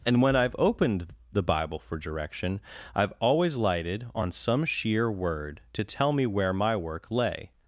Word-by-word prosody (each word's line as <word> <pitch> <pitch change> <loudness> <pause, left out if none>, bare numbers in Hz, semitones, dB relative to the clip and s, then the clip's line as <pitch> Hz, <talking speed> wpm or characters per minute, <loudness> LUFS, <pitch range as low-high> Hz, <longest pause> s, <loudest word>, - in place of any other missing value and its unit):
And 120 +1 +5
when 135 +1 +6
I've 125 -1 +3
opened 105 - +2 0.2
the 100 - +1
Bible 80 -3 0
for 80 - -8
direction, 80 +4 -5 0.4
I've - - +2
always 165 +1 +4
lighted 100 0 -1
on 90 - -1
some 120 - +1
sheer 115 -5 +1
word 80 -6 -4
to 110 - -2
tell 140 +8 +1
me 135 -2 +2
where 100 -4 +1
my 105 +3 +2
work 80 +2 -7
lay. 120 +1 -1
100 Hz, 170 wpm, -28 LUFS, 85-120 Hz, 0.4 s, when